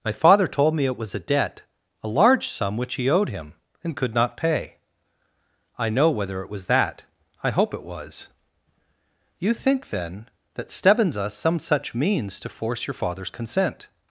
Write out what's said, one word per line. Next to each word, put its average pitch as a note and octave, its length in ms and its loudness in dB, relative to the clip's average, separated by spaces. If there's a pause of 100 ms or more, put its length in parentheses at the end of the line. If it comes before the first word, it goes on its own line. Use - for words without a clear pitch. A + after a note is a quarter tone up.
My A2 80 0
father F#3 360 6
told D#3 280 2
me D3 100 0
it C3 120 -2
was A2 160 -6
a G#2+ 60 -4
debt A#2+ 440 0 (400)
a A2+ 40 -4
large F3 400 4
sum G#2 300 -2
which A#2+ 180 -4
he B2 140 0
owed F3 200 2
him, D#2+ 240 -8 (300)
and E3+ 120 -4
could A#2+ 180 -2
not A#2+ 240 2
pay. C#3+ 400 -2 (1000)
I A2+ 120 -2
know C3+ 200 4
whether G2 320 -2
it F#2 80 -10
was G2 160 -8
that. A#2+ 380 0 (400)
I B2+ 80 0
hope E3+ 220 0
it E2+ 100 -8
was." D#2 440 -12 (1080)
"You G#3 160 0
think, C4+ 360 0
then, F2+ 400 -6 (260)
that - 160 -6
Stebbins G3 440 4
us G#2 200 -2
some E3+ 240 0
such - 340 -2
means C3+ 460 -2
to - 100 -8
force - 380 -6
your C#3 60 -8
father's F#2 360 -4
consent?" - 580 -4 (240)